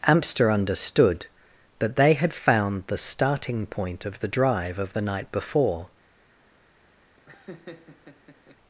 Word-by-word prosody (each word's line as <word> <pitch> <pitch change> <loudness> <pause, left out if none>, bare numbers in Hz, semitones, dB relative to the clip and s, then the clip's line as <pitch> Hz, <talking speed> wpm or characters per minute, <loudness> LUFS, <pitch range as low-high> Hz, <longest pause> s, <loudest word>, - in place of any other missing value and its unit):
Amster 150 -7 +4
understood 100 -3 +2 0.5
that 110 +2 -3
they 140 +3 +6
had 165 +2 -1
found 100 -4 +1
the - - -4
starting 130 -6 0
point 90 -2 -8
of 100 -1 -9
the 110 - -4
drive 100 -6 -1
of 100 0 -7
the 110 - -3
night 100 -2 -5
before. - - -2
110 Hz, 110 wpm, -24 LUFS, 100-135 Hz, 0.5 s, they